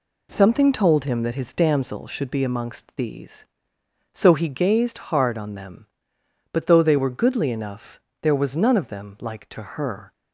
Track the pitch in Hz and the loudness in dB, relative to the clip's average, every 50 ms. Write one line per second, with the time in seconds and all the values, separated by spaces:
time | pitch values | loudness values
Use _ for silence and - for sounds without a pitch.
0 | _ _ _ _ _ _ - - 196 214 233 - 277 277 262 - 208 175 156 147 | _ _ _ _ _ _ 2 4 4 4 4 4 2 2 2 4 4 4 4 4
1 | 135 139 123 117 117 120 120 139 123 - - - 170 156 151 139 131 - 107 - | 2 0 -2 -2 -2 -2 -4 -4 -8 -6 0 0 2 2 2 0 0 -4 -8 -10
2 | - - - - 143 127 - 139 135 127 123 120 117 120 117 - _ _ _ - | -10 -12 -8 -8 -6 -4 -2 -2 -2 -2 -2 -4 -6 -6 -10 -14 _ _ _ -6
3 | 123 110 117 110 110 - - - - _ _ _ _ _ _ _ _ _ _ _ | -6 -6 -8 -12 -16 -16 -18 -20 -20 _ _ _ _ _ _ _ _ _ _ _
4 | _ _ _ - - 185 165 139 170 156 135 - 175 190 214 226 240 233 - - | _ _ _ 4 6 6 6 6 0 -4 -2 -2 0 2 2 2 0 -2 -6 -12
5 | - - 165 147 131 123 113 110 104 104 101 98 98 95 87 - 107 _ _ _ | -8 -2 0 2 2 0 0 -4 -8 -8 -8 -10 -12 -14 -16 -18 -20 _ _ _
6 | _ _ _ _ _ _ _ _ _ _ - 160 151 - 170 165 160 156 151 139 | _ _ _ _ _ _ _ _ _ _ -6 -4 4 6 6 6 6 4 2 2
7 | 131 131 127 - 226 254 254 247 165 131 117 110 110 104 101 104 - - - _ | 0 -2 -2 0 0 0 2 0 -2 -2 -2 -4 -6 -8 -10 -12 -16 -20 -20 _
8 | _ _ _ _ - 156 147 135 143 131 123 156 190 247 254 - 123 - 104 98 | _ _ _ _ 0 0 2 2 0 -2 0 0 2 2 2 2 0 -4 -10 -12
9 | 101 101 98 _ 120 113 110 107 - _ - - 104 - - - 147 127 101 - | -10 -14 -14 _ -10 -10 -10 -10 -14 _ -14 -12 -12 -12 -8 -6 -6 -6 -6 -8
10 | 98 101 _ _ _ _ | -12 -20 _ _ _ _